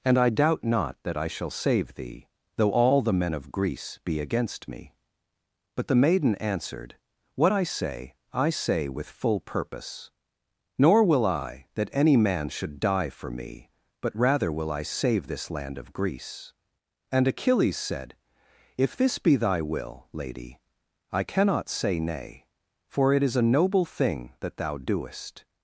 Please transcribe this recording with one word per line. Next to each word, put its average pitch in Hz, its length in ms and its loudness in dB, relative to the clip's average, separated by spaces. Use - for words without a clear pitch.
And 127 140 6
I 123 120 6
doubt 147 340 2
not 110 400 0
that 85 140 -2
I 78 100 -2
shall 82 240 -6
save 110 420 0
thee, 60 340 -12
though 107 140 4
all 123 320 4
the 107 120 0
men 87 200 2
of 71 180 -6
Greece 95 540 -4
be 78 160 -2
against 107 480 -4
me." 64 240 -12
But 120 140 -6
the 135 60 2
maiden 143 420 4
answered, 85 600 -6
"What 170 180 2
I 196 140 0
say, 67 520 -6
I 139 160 0
say 82 400 -2
with 67 180 -8
full 110 320 -2
purpose. - 720 -8
Nor 190 260 6
will 143 220 4
I 67 500 -4
that 107 260 0
any 151 160 8
man 92 320 2
should 73 320 -6
die 95 280 0
for 71 200 -12
me, 58 400 -10
but 120 140 -4
rather 120 360 2
will 78 180 -2
I 76 120 -4
save 107 460 -2
this 73 220 -8
land 69 280 -6
of - 160 -14
Greece." - 580 -6
And 131 160 2
Achilles 135 520 2
said, 67 380 -8
"If 131 200 0
this 254 220 0
be 151 180 4
thy 98 260 0
will, 65 500 -6
lady, 62 480 -10
I 95 120 0
cannot 190 460 0
say 95 280 -2
nay, 76 480 -6
for 135 280 2
it 139 100 2
is 127 140 0
a 117 140 4
noble 180 340 2
thing 71 540 -4
that - 160 -6
thou 76 200 -4
doest." 69 680 -6